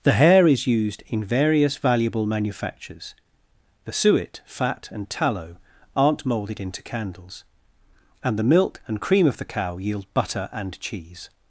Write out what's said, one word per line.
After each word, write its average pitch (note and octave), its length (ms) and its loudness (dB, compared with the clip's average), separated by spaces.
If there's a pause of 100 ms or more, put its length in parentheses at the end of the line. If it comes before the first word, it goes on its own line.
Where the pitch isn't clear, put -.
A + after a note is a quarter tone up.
The C3+ 100 4
hair E3+ 340 6
is C#3 200 4
used A2 400 0
in A2 160 -4
various C#3+ 540 2
valuable A#2 480 0
manufactures; G#2 880 -6 (720)
the A2+ 60 -10
suet, E3+ 540 0
fat, - 460 -6
and G2+ 180 -8
tallow, F#2 480 -4 (380)
aren't C#3+ 300 2
moulded A2 340 -4
into F#2 220 -8
candles; F#2 640 -10 (800)
and A#2+ 140 0
the A2 60 0
milk E3 440 4
and G#2+ 140 -4
cream F#3+ 260 4
of A#2+ 100 0
the - 80 -10
cow F2+ 320 -4
yield G2+ 360 -4
butter - 400 -2
and G2+ 260 -8
cheese. F2 520 -12 (180)